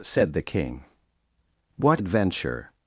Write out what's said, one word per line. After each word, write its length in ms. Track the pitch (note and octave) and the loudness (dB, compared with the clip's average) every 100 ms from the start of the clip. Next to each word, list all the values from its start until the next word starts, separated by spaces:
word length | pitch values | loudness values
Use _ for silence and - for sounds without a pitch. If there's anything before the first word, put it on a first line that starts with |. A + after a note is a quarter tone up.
said 320 | - - F#2+ | 0 2 2
the 80 | D2 | 0
King; 420 | - G2+ C2 B1+ - _ _ _ _ _ _ _ _ - | -2 -2 -2 -6 -16 _ _ _ _ _ _ _ _ 0
"what 240 | C3+ E3 | 2 2
adventure?" 760 | F#2+ G#2+ F#2+ - C2+ A#1+ A#1 _ | 2 2 2 0 -6 -6 -12 _